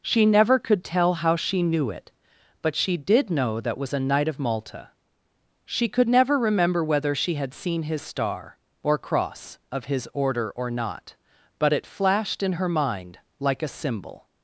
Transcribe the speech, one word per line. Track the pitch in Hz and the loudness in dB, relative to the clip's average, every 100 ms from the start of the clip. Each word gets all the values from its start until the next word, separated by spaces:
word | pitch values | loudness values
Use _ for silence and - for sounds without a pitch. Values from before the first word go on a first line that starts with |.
She | - 233 | 0 4
never | 214 208 214 254 | 6 6 6 4
could | - 202 | 4 0
tell | - 180 175 | 2 2 2
how | 175 165 | 2 0
she | 165 - 185 | 0 0 0
knew | 175 160 127 | 2 2 0
it, | 90 - _ _ _ _ _ | -4 -12 _ _ _ _ _
but | 160 | -4
she | - - 175 | -2 -2 -2
did | 139 233 233 | 4 2 4
know | 156 120 110 | 0 0 0
that | 117 110 | -2 -4
was | 135 | -2
a | 139 | -2
knight | 135 143 147 | 2 2 0
of | 143 | -2
Malta. | 127 110 - - - _ _ _ _ _ _ _ | -2 -2 -6 -14 -16 _ _ _ _ _ _ _
She | - - 240 | -10 -4 0
could | - 233 | 2 4
never | 247 254 285 | 4 4 2
remember | 226 208 175 175 | 2 2 2 2
whether | 156 147 147 | 0 0 0
she | 143 - | -2 -2
had | 147 135 | -4 -6
seen | - 175 165 | -6 -4 -4
his | 151 156 | -2 -6
star, | - - 110 92 - - _ _ | -6 -4 -4 -4 -10 -20 _ _
or | 147 151 | 0 0
cross, | - 147 87 - - - _ | 0 0 0 -6 -18 -20 _
of | 131 131 | -8 -4
his | 135 - | -4 -4
order | 143 139 120 110 | -2 -2 -2 -4
or | - 123 | -6 -6
not, | 120 113 - - _ _ _ _ _ | -4 -4 -6 -16 _ _ _ _ _
but | 151 | 0
it | 147 - | 0 -4
flashed | - 190 202 208 - | -2 0 2 -2 -4
in | 190 | -2
her | 175 180 | -2 0
mind, | 165 139 101 90 87 _ _ | 0 0 -4 -8 -18 _ _
like | 139 135 | -2 -2
a | 147 | -6
symbol. | - 143 110 - 50 _ _ | -6 -6 -6 -8 -16 _ _